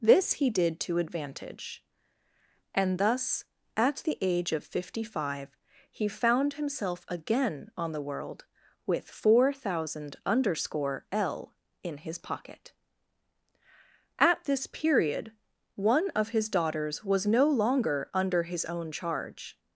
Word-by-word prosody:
This 230 +12 +7
he 275 -3 +2
did 170 -6 +1
to 170 -2 -1
advantage; 160 -5 -6 0.9
and 185 -1 +2
thus 230 +7 +2 0.3
at 260 +6 +3
the 315 - -2
age 175 -2 +1
of 155 -2 -1
fifty 180 +5 -4
five 145 -10 -5 0.4
he 210 - -1
found 245 +7 +2
himself 275 -12 -3
again 205 - -1
on 165 -2 -2
the 150 -1 -4
world 140 0 -7 0.4
with - - 0
four 245 +6 +5
thousand 160 - -4
underscore 160 - 0
l. 200 -6 -2 0.3
in 165 -6 -6
his 160 +2 -6
pocket. - - -10 1.4
At 345 - +5
this 275 -2 0
period 225 - +1 0.4
one 245 - +3
of 215 0 +1
his 220 -1 +1
daughters 155 -3 -1
was 195 0 +1
no 240 +7 +6
longer 235 - +2
under 185 -2 +2
his 170 0 -3
own 170 -1 -5
charge. 165 +1 -6
190 Hz, 130 wpm, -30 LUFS, 160-235 Hz, 1.4 s, This